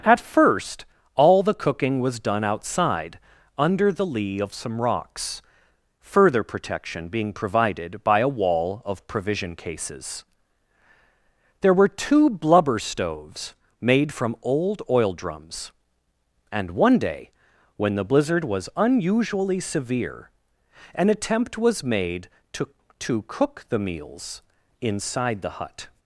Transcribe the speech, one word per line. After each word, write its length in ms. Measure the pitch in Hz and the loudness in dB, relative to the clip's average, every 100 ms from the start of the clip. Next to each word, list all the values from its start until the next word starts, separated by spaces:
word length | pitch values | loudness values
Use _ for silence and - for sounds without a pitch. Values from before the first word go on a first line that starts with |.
At 160 | 208 233 | 6 4
first 640 | - - 294 98 - - - _ _ | 4 4 4 2 -6 -14 -18 _ _
all 280 | - 151 190 | 4 6 6
the 100 | 196 | 4
cooking 460 | - 151 131 131 135 | 0 -2 0 -2 0
was 200 | 127 120 | -2 -4
done 240 | 113 104 | -4 -2
outside 760 | 107 107 - - 170 87 82 - _ _ _ - | -2 -4 -4 -2 0 -2 -6 -16 _ _ _ -2
under 340 | 151 190 202 | 0 2 0
the 140 | 175 | 0
lee 340 | 190 117 101 98 | -4 -2 -4 -4
of 140 | 101 | -4
some 280 | - 123 113 | -6 -10 -2
rocks, 600 | 120 92 - - - - _ _ _ _ _ _ | -2 -2 -6 -10 -10 -10 _ _ _ _ _ _
further 420 | - 202 196 120 | 0 4 6 4
protection 680 | - 101 - 85 - 87 85 | -4 -8 -8 -8 -8 -12 -6
being 260 | 113 104 | -4 -6
provided 680 | - 107 110 113 87 85 101 | -6 0 2 2 -2 -10 -4
by 160 | - 104 | 2 2
a 160 | 131 | 2
wall 460 | 127 92 82 85 104 | 0 0 2 -2 -6
of 220 | 101 95 | -8 -10
provision 500 | - 113 95 98 92 | -6 -6 -4 -4 -6
cases. 680 | 85 87 78 - 69 - - _ _ _ _ _ _ _ _ _ _ _ _ _ _ | -10 -12 -10 -12 -12 -12 -14 _ _ _ _ _ _ _ _ _ _ _ _ _ _
There 120 | 190 | 4
were 140 | 185 196 | 6 4
two 440 | - - 294 302 | 2 4 6 6
blubber 480 | 196 156 170 143 107 | 2 6 6 6 -2
stoves 760 | - - 90 78 78 - - _ _ _ | -4 -4 -4 -6 -12 -14 -14 _ _ _
made 320 | 113 131 151 | 4 4 2
from 240 | - 117 113 | -4 -6 -4
old 400 | 120 143 185 214 - | -2 -2 -2 -6 0
oil 240 | 127 107 | 2 2
drums, 580 | 87 90 78 80 - - _ _ _ _ _ _ _ _ | -2 -8 -10 -14 -14 -14 _ _ _ _ _ _ _ _
and 200 | 104 90 | -6 -4
one 260 | 92 220 240 | 2 4 4
day, 320 | 101 71 - _ _ _ _ - | 2 -6 -14 _ _ _ _ -4
when 160 | 104 | -2
the 120 | 101 | 0
blizzard 380 | 95 139 147 170 | 2 2 4 -2
was 260 | 156 98 92 | -2 -6 -4
unusually 840 | - 220 262 175 220 208 196 190 185 | -2 2 2 2 0 0 -2 -2 -4
severe, 720 | - 165 120 127 85 58 - _ _ _ _ _ - | -4 -6 -4 -4 -4 -8 -20 _ _ _ _ _ -14
an 140 | - 190 | 0 0
attempt 500 | 208 - 226 240 - | 0 -2 -2 -2 0
was 240 | 233 220 | 0 0
made 440 | 131 107 87 90 - _ _ | -2 -2 -2 -6 -12 _ _
to 140 | - 143 _ _ _ | -8 -8 _ _ _
to 220 | - 113 - | -4 -4 -4
cook 380 | - 285 - - | -2 -2 -2 -6
the 100 | 113 | -4
meals 640 | 98 82 73 71 - - _ _ _ _ | -4 -6 -12 -16 -16 -16 _ _ _ _
inside 640 | 117 101 - 131 123 104 | -4 -4 -4 -2 -2 -4
the 140 | 87 - | -8 -10
hut. 300 | 80 - - _ | -12 -14 -20 _